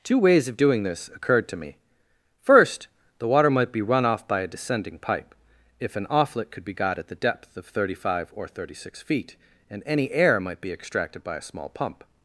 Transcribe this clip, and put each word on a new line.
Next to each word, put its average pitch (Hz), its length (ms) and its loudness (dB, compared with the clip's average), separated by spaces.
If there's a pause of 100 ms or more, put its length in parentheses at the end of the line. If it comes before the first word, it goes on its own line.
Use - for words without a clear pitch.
Two 254 140 2
ways 180 300 6
of 120 100 -8
doing 139 240 4
this 92 340 -6
occurred 120 340 2
to 98 60 -8
me. 76 200 -12 (680)
First, - 460 6 (300)
the 117 100 -6
water 147 220 6
might 123 240 2
be 113 80 -2
run 123 240 2
off 113 200 0
by 98 140 0
a 95 80 -4
descending 85 500 -8
pipe, - 380 -6 (420)
if 120 200 -8
an 98 100 -6
offlet 143 440 -2
could - 120 -14
be 98 100 -10
got 92 260 -2
at - 80 -14
the 92 80 -12
depth - 420 -4
of 92 100 -14
thirty 98 280 -4
five 90 400 -4
or 98 120 -10
thirty 78 280 -12
six - 280 -18
feet, - 360 -6 (320)
and 104 160 -12
any 147 260 -2
air 147 300 2
might 90 180 -8
be 92 140 -8
extracted 85 500 -6
by 80 140 -8
a 73 40 -12
small 78 280 -14
pump. - 340 -8 (200)